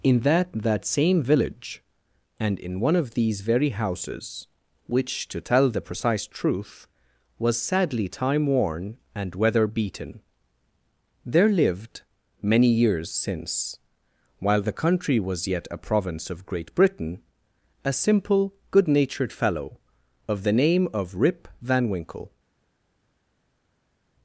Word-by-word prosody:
In 125 -3 +4
that 165 +7 +3
that 110 -1 -1
same 170 +4 +3
village, 145 +2 0 0.6
and 105 -3 -1
in 90 +1 -7
one 135 - +3
of 145 -10 -1
these 110 -4 0
very 120 +8 +2
houses 105 -6 -6 0.4
(which, 130 +2 -1
to - - -6
tell 130 +2 +4
the 115 - -3
precise - - -2
truth, - - -4 0.5
was 120 0 +1
sadly 125 - 0
time 140 +9 0
worn 105 - -1 0.2
and 100 -4 -6
weather 110 +2 +3
beaten), 105 -2 -6 1.1
there 170 - +5
lived, 115 - 0 0.4
many 115 +4 +5
years 115 -9 +2
since, - - -3 0.6
while 105 +1 +2
the 105 +1 -2
country 165 - +1
was 95 -3 -3
yet 90 -2 -2
a - - -7
province 95 -6 -3
of 90 +1 -9
Great 85 -4 -7
Britain, 185 - +2 0.6
a 135 - 0
simple, 195 +5 +2 0.2
good 195 -2 +5
natured 140 -4 +1
fellow, - - -2 0.5
of 105 -2 -3
the 105 - +2
name 170 +10 +4
of 100 -3 -4
Rip 170 - 0
Van 130 -1 +1
Winkle. 90 -5 -7
115 Hz, 130 wpm, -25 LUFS, 100-145 Hz, 1.1 s, there